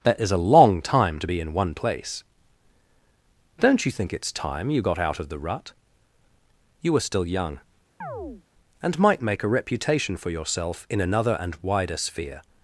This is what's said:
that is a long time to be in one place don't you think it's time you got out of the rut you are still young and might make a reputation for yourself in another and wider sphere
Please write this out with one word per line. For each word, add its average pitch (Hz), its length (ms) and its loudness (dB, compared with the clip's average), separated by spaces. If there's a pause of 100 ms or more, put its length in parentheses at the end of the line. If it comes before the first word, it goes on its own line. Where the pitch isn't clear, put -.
that 117 180 4
is 101 100 0
a 98 60 2
long 104 440 6
time 90 380 2
to 90 80 -4
be 85 160 -2
in 80 120 -6
one 87 220 0
place - 480 -6 (1400)
don't 262 260 6
you 135 60 0
think - 240 -4
it's - 180 -8
time 78 380 -4
you 143 120 2
got 90 200 0
out 78 200 0
of 76 100 -6
the 76 100 -8
rut 90 320 -6 (1080)
you 165 160 0
are - 100 0
still 92 180 0
young 85 360 -4 (1200)
and 175 180 -2
might 202 220 4
make 107 220 -2
a 104 60 0
reputation 123 680 0
for 87 140 -6
yourself 85 580 -6
in 104 120 -2
another 107 380 2
and 87 220 -6
wider 92 380 -2
sphere 71 460 -8 (180)